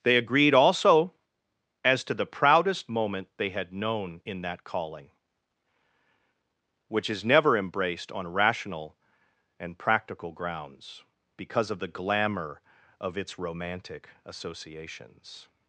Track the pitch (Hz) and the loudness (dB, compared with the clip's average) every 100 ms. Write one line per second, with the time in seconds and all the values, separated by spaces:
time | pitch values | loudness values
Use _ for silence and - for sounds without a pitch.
0 | 120 123 117 135 147 131 156 185 202 160 | 4 2 4 4 6 8 6 6 6 6
1 | 180 _ _ _ _ _ _ _ 127 131 | 4 _ _ _ _ _ _ _ 2 2
2 | - 107 101 - 143 160 180 180 - 113 | 0 -4 -4 2 6 6 4 -4 -4 -2
3 | 107 98 95 - 101 98 92 95 110 110 | -2 -4 -8 -6 -4 -4 -6 -4 -2 -2
4 | 95 82 - 95 90 85 - 92 80 78 | -6 -10 -10 -8 -8 -10 -8 -6 -6 -12
5 | 71 _ _ _ _ _ _ _ _ _ | -18 _ _ _ _ _ _ _ _ _
6 | _ _ _ _ _ _ _ _ _ 110 | _ _ _ _ _ _ _ _ _ -4
7 | 113 104 107 147 147 113 95 98 90 85 | -2 -4 4 4 6 2 0 -2 -2 -4
8 | - 101 87 92 107 117 104 82 78 _ | -8 -10 -6 2 2 2 -8 -10 -12 _
9 | _ _ _ _ _ _ 87 85 - 110 | _ _ _ _ _ _ -12 -6 0 0
10 | - 95 85 80 87 82 73 67 - - | -2 -12 -12 -8 -8 -8 -12 -16 -20 -20
11 | _ _ _ - 92 123 107 98 92 - | _ _ _ -18 -4 -4 -2 -6 -8 -6
12 | 92 104 107 98 78 71 _ _ _ _ | -2 0 0 -2 -8 -12 _ _ _ _
13 | 95 90 92 - 87 82 87 92 - 76 | -8 -6 -10 -8 -8 -8 -8 -10 -12 -16
14 | - _ - - 90 80 80 78 80 - | -18 _ -20 -14 -12 -12 -14 -14 -14 -16
15 | - _ - - - _ | -18 _ -20 -20 -20 _